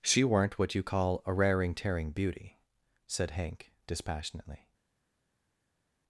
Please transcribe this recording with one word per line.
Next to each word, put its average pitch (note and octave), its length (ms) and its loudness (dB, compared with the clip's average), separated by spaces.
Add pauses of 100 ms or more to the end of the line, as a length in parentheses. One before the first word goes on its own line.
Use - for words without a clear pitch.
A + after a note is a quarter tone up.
She - 220 4
weren't G2+ 360 4
what F#2+ 160 0
you G2 80 0
call F#2 420 0
a F#2+ 80 -2
raring F#2 420 4
tearing E2 360 -2
beauty," F#2+ 480 -6 (480)
said F2 240 -2
Hank D#2+ 400 -6 (160)
dispassionately. D#2 800 -8 (1400)